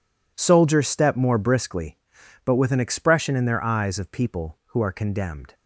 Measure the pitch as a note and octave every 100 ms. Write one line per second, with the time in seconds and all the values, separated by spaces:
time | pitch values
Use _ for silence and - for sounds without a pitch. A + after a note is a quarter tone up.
0 | _ _ _ - - E3+ D#3+ D#3 C3 -
1 | D3 B2 B2+ A#2 G2+ B2+ - F2+ D#2 _
2 | _ _ - _ - B2+ C3 C3 A#2+ -
3 | - D#3+ - C3+ A#2+ A#2 A#2 A2 G2+ F#2+
4 | F2+ - B2 F2+ D#2+ - _ B2 G#2 -
5 | G#2+ G2+ F#2 D2 C2+ _